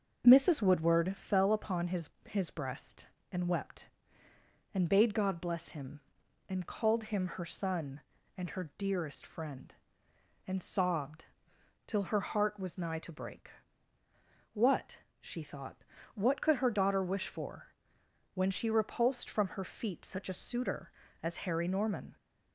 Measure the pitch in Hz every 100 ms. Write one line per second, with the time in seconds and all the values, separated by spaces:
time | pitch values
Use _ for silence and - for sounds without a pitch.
0 | _ _ 247 269 - 311 190 175 160 165
1 | 170 196 - 190 196 214 - 180 175 175
2 | 160 _ - 202 175 - 135 123 - -
3 | - _ _ 180 175 165 - - - _
4 | _ _ - _ _ _ _ 190 170 196
5 | 226 202 202 170 175 170 - 151 135 147
6 | _ _ _ _ _ 185 - - 220 226
7 | 220 202 185 - 170 - 190 180 143 139
8 | _ _ _ - 175 - 165 - 196 190
9 | 156 - - - 156 135 - - _ _
10 | _ _ _ _ - 190 - - 180 165
11 | 143 156 - _ _ _ _ _ - 208
12 | 185 214 - 208 208 - 185 - 170 160
13 | - 151 117 - - - _ _ _ _
14 | _ _ _ _ _ 208 247 254 - -
15 | _ _ - 170 151 139 127 - _ -
16 | - - 175 - - 277 254 208 196 196
17 | 185 190 - - 127 - - _ _ _
18 | _ _ _ - 190 - 226 220 214 -
19 | 240 254 - - 196 - 185 - 220 175
20 | - 185 - 185 - 240 233 143 - _
21 | - _ 170 - - 165 175 190 214 160
22 | 131 - _ _ _